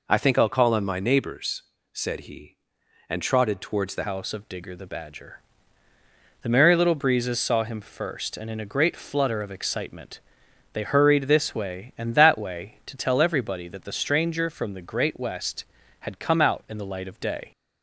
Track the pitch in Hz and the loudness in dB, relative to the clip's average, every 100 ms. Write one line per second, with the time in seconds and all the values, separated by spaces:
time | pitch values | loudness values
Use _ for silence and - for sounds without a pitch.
0 | - - 139 131 110 - 120 110 101 92 | 2 4 4 4 4 4 4 4 0 0
1 | 101 135 87 71 - - _ _ _ - | 2 2 0 -8 -10 -10 _ _ _ -6
2 | - 80 - 73 73 _ _ _ _ _ | -4 -6 -8 -14 -16 _ _ _ _ _
3 | _ 87 - 131 117 98 - 104 95 - | _ -4 2 2 2 0 -2 -2 -2 -4
4 | 92 95 95 107 - 92 87 90 95 80 | -4 -4 -6 -10 -8 -10 -10 -12 -10 -10
5 | 78 73 - - _ _ _ _ _ _ | -10 -14 -18 -20 _ _ _ _ _ _
6 | _ _ _ _ 120 120 160 175 175 156 | _ _ _ _ 0 6 6 6 4 2
7 | 131 123 123 120 - 117 110 113 - - | 2 2 2 -4 0 0 0 -6 -10 -8
8 | 104 - - - 110 110 101 135 165 - | -8 -6 -8 -8 -6 -6 -4 0 0 -2
9 | - 143 135 110 104 95 - 110 98 85 | -6 -2 0 -2 -6 -8 -6 -6 -6 -10
10 | - - _ _ _ _ _ 113 104 143 | -16 -18 _ _ _ _ _ -6 2 6
11 | 147 147 135 151 - 117 98 90 113 - | 6 6 4 2 2 -4 -6 -6 -12 -6
12 | 117 120 156 - 101 87 101 - - 131 | -2 6 6 6 -4 -6 -10 -14 -18 -6
13 | - 127 170 160 104 92 87 92 - - | 0 2 4 2 -2 -6 -6 -10 -8 -6
14 | - 147 170 165 165 - 110 95 87 113 | 0 0 0 -2 -4 -4 -6 -6 -6 -2
15 | 151 - 120 90 - - - _ _ _ | -2 -2 -6 -4 -8 -8 -16 _ _ _
16 | - 95 - 165 139 95 - 107 98 95 | -10 -8 0 4 4 2 -6 -8 -6 -6
17 | 95 - 110 90 - _ _ _ | -8 -4 -4 -4 -10 _ _ _